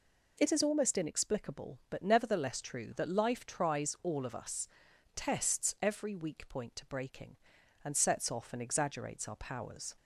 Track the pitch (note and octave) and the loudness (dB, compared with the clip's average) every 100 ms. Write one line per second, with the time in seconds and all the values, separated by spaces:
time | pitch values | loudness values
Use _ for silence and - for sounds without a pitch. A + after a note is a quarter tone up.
0 | _ _ _ - D4 D4+ D4 D4+ B3 - | _ _ _ 2 4 6 4 4 4 2
1 | D3+ - - G#3+ - C#3+ - C3+ _ - | 0 0 0 0 -2 -8 -10 -12 _ -4
2 | F#3 A3+ A#3+ G3+ C3 - - B2 A2 B2 | 4 4 6 0 0 -4 -8 -8 -6 -4
3 | D3+ F#3+ A3 B3 - - E3+ D3 D3 - | 0 2 2 0 -6 0 2 2 -2 -2
4 | F3 C#3+ B2 - - - - - - - | -2 -2 -2 -6 -6 -6 -6 -10 -20 -20
5 | _ - - F#3+ - - - - G3+ G#3+ | _ -4 -2 0 2 2 0 0 0 0
6 | G#3+ G3 D#3+ - - C#3 A#2 - - C3+ | -6 -4 -6 -6 -8 -6 -6 -10 -6 -6
7 | C3 - A#2 C3 - - _ _ D3 C#3+ | -6 -10 -16 -16 -20 -20 _ _ -2 4
8 | - - - A#2+ - B2 A#2+ - C#3+ - | 4 4 0 -4 -4 -8 0 2 2 -2
9 | A2+ A2+ - G#2+ - B2+ G#2 - - - | -8 -8 -10 -8 -8 -6 -8 -8 -12 -10